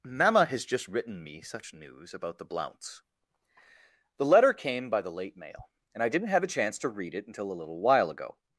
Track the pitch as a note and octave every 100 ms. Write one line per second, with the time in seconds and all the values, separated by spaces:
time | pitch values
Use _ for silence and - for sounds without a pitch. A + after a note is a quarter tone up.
0 | C3 B2+ F#3 A3+ E3 B2 - B2+ - G#2+
1 | - F#2 D2+ D#2 - A2+ - D#2+ D2 C2
2 | F2 F#2+ F2 E2+ D#2+ E2+ C#2+ _ - -
3 | _ _ _ _ _ _ _ _ _ _
4 | _ _ C#3+ F#3+ C4 - D3 B2+ B2+ G#2+
5 | F2+ E2+ F#2+ F2+ D#2 - - _ _ A2+
6 | A#2 D#3 G#3+ F#3+ F#3 C3+ G#2+ - C#3 G#2
7 | F2 F2+ G#2+ G#2+ G2+ F2+ D#2+ E2 A2 C3
8 | F2 C#2 B1+ - _